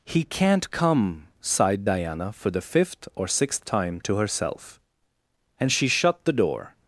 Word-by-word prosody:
"He 165 -1 0
can't 190 +4 +2
come," 100 - +1
sighed 100 +1 +2
Diana 90 -2 -2
for 115 - -3
the 95 0 -3
fifth 165 - 0
or 95 - -4
sixth 140 +9 0
time 90 -5 -2
to 100 0 -1
herself; 105 -1 -3 0.8
and 130 +1 +1
she 135 +1 +4
shut 175 +6 +3
the 165 - +3
door. - - -1
105 Hz, 155 wpm, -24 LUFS, -, 0.8 s, she